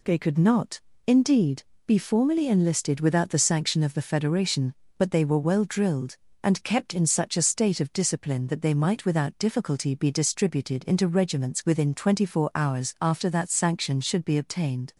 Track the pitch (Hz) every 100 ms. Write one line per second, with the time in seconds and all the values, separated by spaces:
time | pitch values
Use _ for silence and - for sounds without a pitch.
0 | - 170 165 151 190 240 - - - -
1 | - 254 254 269 156 135 - - - 208
2 | - 220 269 330 285 190 170 160 - 143
3 | 160 170 170 156 - 160 - 165 151 151
4 | - 156 147 175 185 - 131 - - _
5 | 185 165 147 151 151 196 202 - 202 139
6 | 131 - - - 202 190 - 226 - 175
7 | 160 - 165 175 - - 214 175 143 -
8 | 180 156 147 127 127 151 160 147 156 220
9 | 190 160 143 - 214 247 - 139 143 135
10 | 147 143 151 - 190 147 - 131 - 180
11 | 185 185 180 143 127 - - 156 143 139
12 | 202 202 196 165 151 - 147 127 131 -
13 | 165 160 185 170 - - 175 165 - 135
14 | - 190 160 147 143 180 151 127 127